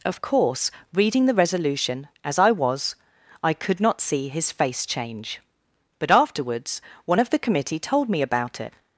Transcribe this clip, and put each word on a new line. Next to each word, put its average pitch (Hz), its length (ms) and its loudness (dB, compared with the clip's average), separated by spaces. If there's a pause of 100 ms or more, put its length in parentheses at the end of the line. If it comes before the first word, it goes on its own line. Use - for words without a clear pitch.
Of - 180 -4
course, 147 500 0 (220)
reading 214 320 4
the 254 80 4
resolution, 147 720 0 (160)
as 147 160 -2
I 202 120 6
was, 139 440 -2 (480)
I 160 100 2
could 185 260 -2
not 220 220 0
see 139 280 -4
his 156 220 -4
face 131 340 -2
change, 117 560 -8 (580)
but 151 100 -4
afterwards 143 720 0 (240)
one 180 160 2
of 240 100 2
the 302 100 2
committee 156 400 -2
told 269 300 0
me 170 120 0
about 123 400 -2
it. 113 120 -10 (240)